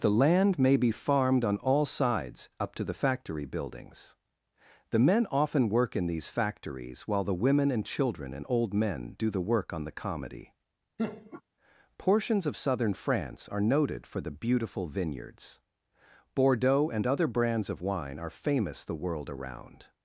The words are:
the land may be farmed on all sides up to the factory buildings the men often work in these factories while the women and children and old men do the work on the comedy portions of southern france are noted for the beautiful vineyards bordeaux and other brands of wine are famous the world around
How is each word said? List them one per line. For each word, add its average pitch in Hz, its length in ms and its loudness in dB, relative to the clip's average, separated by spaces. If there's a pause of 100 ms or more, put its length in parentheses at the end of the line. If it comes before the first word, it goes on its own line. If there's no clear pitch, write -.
the 107 100 4
land 170 460 4
may 131 200 6
be 117 120 4
farmed 131 560 2
on 101 120 2
all 143 280 2
sides 98 640 -2 (100)
up 101 140 -4
to - 100 -4
the 87 120 -2
factory 85 500 -2
buildings 65 720 -8 (720)
the 117 80 2
men 185 320 4
often 139 400 2
work 117 260 2
in 90 120 0
these 82 200 -2
factories 67 760 -6
while 101 220 0
the 92 120 0
women 139 340 2
and 117 160 0
children 82 480 -2
and 69 160 -8
old 117 240 2
men 80 460 0
do 110 100 2
the 95 120 0
work 98 300 0
on 82 120 -4
the 73 80 -6
comedy 65 640 -8 (1400)
portions 202 500 2
of 127 80 0
southern 117 380 2
france 85 560 -2
are 101 100 -2
noted 110 480 2
for 98 140 -4
the 78 100 -6
beautiful 113 560 -2
vineyards 71 720 -6 (760)
bordeaux 135 600 4
and 107 120 0
other 135 220 2
brands 117 420 2
of 85 140 -4
wine 85 380 -2
are 82 100 -4
famous 113 560 -2
the 98 80 -4
world 78 380 -4
around 64 560 -10 (180)